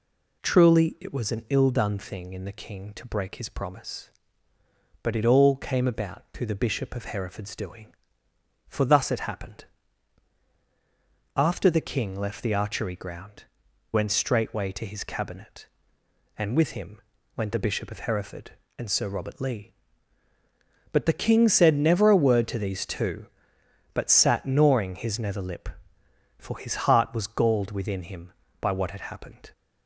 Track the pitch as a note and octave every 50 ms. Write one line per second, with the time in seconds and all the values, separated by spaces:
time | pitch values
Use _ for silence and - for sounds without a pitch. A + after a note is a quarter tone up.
0 | _ _ _ _ _ _ _ _ - - - F#3 E3+ E3+ E3 E3 E3 E3 - _
1 | - - - C3+ A2 - B2 A2 A#2 _ C#3 C3+ C3+ C3+ B2 B2+ G#2+ G#2 G#2 G2+
2 | - - A2 F#2 F2+ F2+ F#2+ F#2 F#2 G2 G2+ - - - G#2 F#2+ F#2+ G#2+ G#2 -
3 | - - - G#2 F#2+ F#2+ - - A#2 - _ - G2+ F#2 F#2 - - - - -
4 | - _ _ _ _ _ _ _ _ _ _ _ _ _ _ _ _ _ _ _
5 | _ A#2 G#2+ A2+ G#2+ A#2 B2+ C3+ C#3 C#3 C3+ C3+ - - C3+ B2+ B2 B2+ A2+ -
6 | G#2 F#2 F2+ - _ _ - - B2 G#2 G#2 G2+ - A2 - - - - - B2
7 | - - - G2+ F#2+ F2 - - G2+ - - - G#2 F2 - - A2 - _ _
8 | _ _ _ _ _ _ _ _ _ _ _ _ _ - - - C#3 B2 D3 C#3+
9 | C3 - C3 - - - G2 - - - G#2+ - - _ _ _ _ _ _ _
10 | _ _ _ _ _ _ _ _ _ _ _ _ _ _ _ _ _ _ _ _
11 | _ _ _ _ _ _ _ C3 C#3+ E3 F3 - - F3+ D#3 D#3+ - - - C3+
12 | A2 F#2+ F#2+ G2 G2+ G2+ - - - A2+ G#2 G2+ G#2 G#2 - - A2+ F#2 F2+ -
13 | - F2+ E2+ E2+ F#2+ G#2 G#2 - - _ _ _ _ _ _ _ _ _ - G#2+
14 | G#2+ G#2 - - - - C3 A2+ A2+ - - A2 G2 F#2+ F#2+ - A2+ F#2+ G#2 G2+
15 | - - - - G#2 - F2+ F#2+ G#2+ - _ - - _ _ _ _ _ _ _
16 | _ _ _ _ _ _ _ - G#2+ G2+ A#2+ D#3 D#3+ - - A2 E2+ E2+ G#2 -
17 | _ _ _ _ _ _ _ - A2 G#2 - G#2+ G2 G#2 - - - - G#2 -
18 | - - A2+ G#2 G2+ - - G2+ - - - _ _ _ _ - A#2+ G2+ - -
19 | A2+ G2+ G2 F#2+ F2 - - - C3+ C3 A#2+ G#2 G2 - _ _ _ _ _ _
20 | _ _ _ _ _ _ _ _ _ _ _ _ _ _ _ _ _ _ - D3+
21 | - - D#3 - - - A3+ A3+ A#3 A3 - - F3 D#3+ D3+ C#3+ D3 D#3+ F3 F3+
22 | G#3 G#3+ G#3 F3+ C#3+ C3 B2 A#2+ A#2 - - A2 G#2 G2 F#2+ - - - - -
23 | A#2+ F#2+ E2 - G#2 - _ _ _ _ _ _ _ _ _ _ _ _ _ -
24 | - - - - - - - - - C3+ C3 C#3+ D3+ D3 C3+ A#2 G2 F#2 F#2 -
25 | - A#2 G#2 A2 A2+ G2+ G2 G#2 F#2 F#2 F2 - _ - - - - _ _ _
26 | _ _ _ _ _ _ _ _ - - - - - - - - - - C3 A#2
27 | A#2 - - A#2 G2+ - _ - B2 A2+ A2 G#2 G2 - G2+ G2+ F#2+ G#2 G2 F#2+
28 | F2 F2 G2+ F2 E2+ F2 _ _ _ _ _ _ - G#2 G2 F#2+ F#2+ F2 - F#2+
29 | - - - - - D#2+ - - - - _ _ _ _ _ _ _